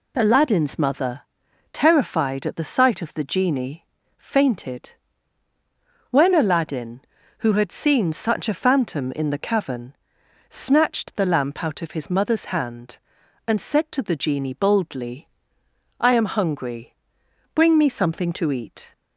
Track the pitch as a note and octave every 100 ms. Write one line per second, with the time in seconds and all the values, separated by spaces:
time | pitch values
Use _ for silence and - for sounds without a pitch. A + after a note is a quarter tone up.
0 | _ - G#3+ B3+ D4+ F#3+ D3+ - C#3+ C#3
1 | C3 B2 _ _ _ _ _ - D4+ E4
2 | F#3+ E3+ C3+ C3+ D#3 - D#3 - B3+ G3+
3 | D#3+ - C#3+ F#3 F#3 C3+ B2+ D#3 _ _
4 | _ _ - C#4 C#4+ G3+ - B2 - _
5 | _ _ _ _ _ _ _ _ _ _
6 | _ B3+ F4+ F4 G#3 F3 D#3+ C3 A#2 A#2+
7 | _ _ _ _ A3 G#3 G3+ - D4 C#4
8 | F3 D#3+ A3 - - F#3+ B3 C#4 A#3+ D#3
9 | C3 - D3+ C#3+ - A3+ - B2 A#2+ _
10 | _ _ _ _ _ - - C#4+ D#4+ -
11 | - - F#3+ E3 C#3 - D#3+ - E3 D#3+
12 | - F3+ G#3 A3+ - F3 A#2+ A#2+ A#2+ -
13 | _ _ _ _ - G#3+ - D4 D#4+ -
14 | G#3 D#3+ - C#3+ C3+ B2+ G3 G#3 F3+ C3
15 | A#2+ B2+ _ _ _ _ _ _ _ _
16 | B3 A#3+ G#3+ G#3+ F3 C#3+ B2 A#2 A2+ _
17 | _ _ _ _ _ - E4 D#4+ D4 -
18 | E3 - F3 - D#3+ C3 A2 - - _
19 | _